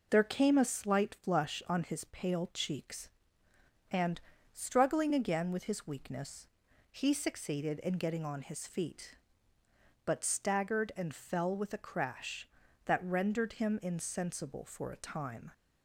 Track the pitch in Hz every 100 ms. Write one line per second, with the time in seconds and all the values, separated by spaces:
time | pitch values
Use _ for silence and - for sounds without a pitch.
0 | _ 214 208 - 277 285 240 - 208 202
1 | 208 - - 170 151 - - 175 160 160
2 | - - 185 175 170 - - 143 - -
3 | - _ _ _ _ _ _ _ _ 185
4 | 175 170 - - _ - - 254 269 311
5 | 311 285 226 160 180 180 - 208 - 139
6 | - 135 139 - - _ _ _ _ -
7 | 269 285 - - - 143 156 147 180 180
8 | 165 165 156 143 - 151 - - 165 -
9 | - - _ _ _ _ _ _ _ _
10 | - 156 - - 208 196 196 220 220 -
11 | 170 - - 180 175 196 208 208 - 175
12 | 131 - - - - - - _ - -
13 | 180 180 196 214 226 - 220 214 180 170
14 | - - 180 - 143 139 - - 147 117
15 | - 160 135 113 160 - _ _